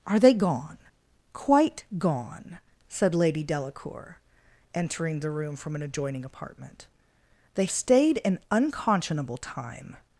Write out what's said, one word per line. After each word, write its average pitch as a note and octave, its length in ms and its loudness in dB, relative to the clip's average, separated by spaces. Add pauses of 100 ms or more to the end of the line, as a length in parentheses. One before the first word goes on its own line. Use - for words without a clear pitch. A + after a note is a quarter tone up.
are G#3 140 2
they B3+ 140 10
gone? F3 460 -2 (520)
quite - 520 2 (140)
gone?" D3+ 600 -4 (280)
said F3+ 280 0
Lady D#3+ 280 2
Delacour, D3 720 -8 (560)
entering E3 480 -4
the D3+ 80 -4
room D3+ 260 -6
from D3+ 200 -8
an D3 80 -6
adjoining C#3 420 -6
apartment; - 640 -16 (680)
"they F#3+ 160 2
stayed C4+ 540 4
an F#3+ 160 0 (100)
unconscionable F#3+ 880 0
time. - 580 -12 (240)